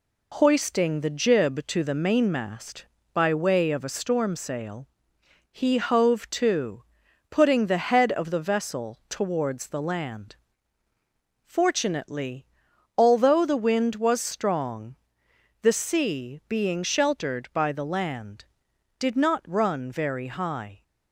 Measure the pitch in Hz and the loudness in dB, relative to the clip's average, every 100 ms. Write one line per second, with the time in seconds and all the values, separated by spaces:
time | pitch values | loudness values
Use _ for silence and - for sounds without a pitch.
0 | _ _ _ - 294 294 - - 170 156 | _ _ _ 4 4 4 0 -2 0 0
1 | 151 147 240 233 151 135 - 185 147 143 | -4 -2 4 4 4 0 -4 -4 -2 -2
2 | 175 233 220 147 107 113 - - - _ | 2 2 2 0 -4 -12 -16 -18 -20 _
3 | _ 175 165 156 180 190 165 143 131 - | _ 0 2 2 2 4 2 0 -4 -8
4 | - 240 220 170 - 123 110 107 135 _ | -2 0 0 -4 -6 -8 -8 -12 -16 _
5 | _ _ _ _ _ - 254 247 - 233 | _ _ _ _ _ -4 0 0 2 4
6 | 233 233 - - 233 175 120 101 _ _ | 4 2 -4 -2 0 0 -2 -10 _ _
7 | _ _ _ - 302 254 202 180 - 247 | _ _ _ 4 4 4 2 0 2 4
8 | 247 - 160 170 156 208 - 135 113 113 | 4 0 -2 -4 -2 -2 -2 -8 -8 -14
9 | _ - 196 170 143 127 - 147 156 175 | _ -4 -2 0 -2 -4 -8 -6 -4 -4
10 | 143 110 104 - _ _ _ _ _ _ | -6 -10 -14 -20 _ _ _ _ _ _
11 | _ _ _ _ _ - 359 - 190 156 | _ _ _ _ _ 2 2 2 -2 -4
12 | - 143 131 127 _ _ _ _ _ - | -6 -8 -8 -10 _ _ _ _ _ 4
13 | 233 240 254 320 320 277 220 226 233 214 | 4 6 6 4 4 2 2 2 0 0
14 | 226 240 - - 208 170 131 110 110 131 | 0 0 -4 -4 -2 0 -4 -8 -12 -18
15 | _ _ _ _ _ _ 226 - - 330 | _ _ _ _ _ _ 2 2 -2 -2
16 | 262 139 123 143 _ 220 196 175 175 - | 0 -4 -8 -14 _ -2 -2 -2 -2 0
17 | 285 294 147 127 - 160 151 143 147 185 | 0 0 -4 -6 -4 -2 0 -2 -4 -4
18 | 180 127 107 104 - _ _ _ _ _ | -4 -6 -10 -16 -20 _ _ _ _ _
19 | 262 240 311 320 - 185 214 147 127 143 | -2 2 0 0 -2 0 0 -2 -6 -4
20 | 151 127 127 135 180 139 104 98 _ _ | -2 -2 -6 -6 -4 -4 -10 -16 _ _
21 | _ | _